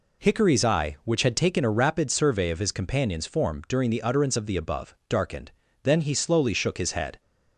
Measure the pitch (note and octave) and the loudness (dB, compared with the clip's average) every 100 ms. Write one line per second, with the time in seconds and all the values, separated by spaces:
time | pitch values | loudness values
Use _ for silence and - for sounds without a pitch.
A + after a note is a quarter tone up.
0 | _ _ G3+ A3 G3+ B2+ A#2 F2+ D2+ C#2+ | _ _ 0 4 4 4 4 0 -2 -6
1 | - A2+ C3 A2 E3+ F3 B2 G#2+ C#3 E3+ | -4 0 0 2 0 2 0 2 2 0
2 | C#3+ - D3+ G2+ F2 E2 G#2 - F#2 C3 | -2 2 2 2 0 0 -2 -4 -4 -2
3 | B2 E2 - D#3+ A2 D2 - B2+ B2 A2+ | 0 -2 -4 -2 -2 -4 -4 -2 0 0
4 | A2+ C#3 C#3 A#2+ G#2+ F2+ D#2+ C#2+ - _ | 0 0 0 -2 -2 -4 -2 -6 -8 _
5 | _ A2 F2+ C#2+ C#2 _ _ _ C3 D#3+ | _ -2 -2 -8 -14 _ _ _ 0 2
6 | D3 C#3 - E3 B2+ F#2 A2 - F2 - | 2 -4 2 2 2 0 -4 -4 -4 -4
7 | C#2+ - _ _ _ | -6 -10 _ _ _